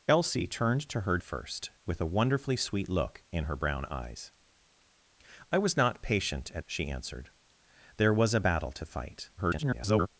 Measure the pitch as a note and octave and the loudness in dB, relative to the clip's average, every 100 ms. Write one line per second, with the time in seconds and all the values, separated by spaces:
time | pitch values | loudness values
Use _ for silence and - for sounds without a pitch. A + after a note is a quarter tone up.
0 | - D#3+ E3+ F2+ F2 - A#2 B2+ - A#2+ | 6 4 4 -2 -4 0 2 2 -2 -4
1 | F#2+ F2+ - C2 - - - _ - E2+ | 2 0 0 -10 -8 -12 -12 _ -6 -2
2 | D#2+ F#2+ B2 C3+ C#3 B2+ - G2+ - F2+ | 0 2 2 2 0 -2 -2 -2 0 0
3 | A#1+ - _ E2+ D2 C#2+ D2 C2+ C2+ C#2 | -2 -6 _ -4 -2 -2 -2 -2 -4 -8
4 | A#1 A#1 - _ _ _ _ _ _ _ | -8 -12 -18 _ _ _ _ _ _ _
5 | _ _ - - - F#3+ G3+ D#3+ B2 - | _ _ -20 -20 -2 0 2 2 2 0
6 | - G#2 - C#2 - D#2+ - - D2 C2 | 0 0 0 -6 -6 -10 -8 -6 -4 -6
7 | - B1 C2 _ _ _ _ _ - - | -8 -12 -14 _ _ _ _ _ -20 2
8 | A2 G#2+ A2+ A2 F#2 D#2+ C2 - - - | 4 6 4 4 2 2 -2 -8 -10 -10
9 | B1 - - - F2+ E2 D3 - G2+ G#2+ | -10 -14 -18 -2 0 2 0 -2 2 2
10 | F2+ | 2